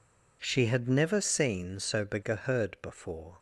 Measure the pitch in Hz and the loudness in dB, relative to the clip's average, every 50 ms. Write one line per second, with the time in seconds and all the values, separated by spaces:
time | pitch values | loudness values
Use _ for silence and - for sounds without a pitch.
0 | _ _ _ _ _ _ _ _ - - - 135 123 110 123 127 120 120 131 139 | _ _ _ _ _ _ _ _ -6 0 2 4 4 4 4 0 2 2 4 4
1 | 156 160 214 202 190 - - - 156 127 101 90 90 90 95 98 - - - 107 | 4 4 2 0 0 0 0 2 2 2 0 -2 -4 -6 -6 -6 -4 -2 0 -2
2 | 104 101 - 104 - - 110 101 - 135 127 120 107 90 - _ - 87 - - | -2 -2 -4 -4 0 -2 -2 -2 0 0 0 2 0 -2 -4 _ -12 -12 -12 -10
3 | - 92 85 80 80 82 90 - | -10 -10 -10 -8 -10 -14 -18 -20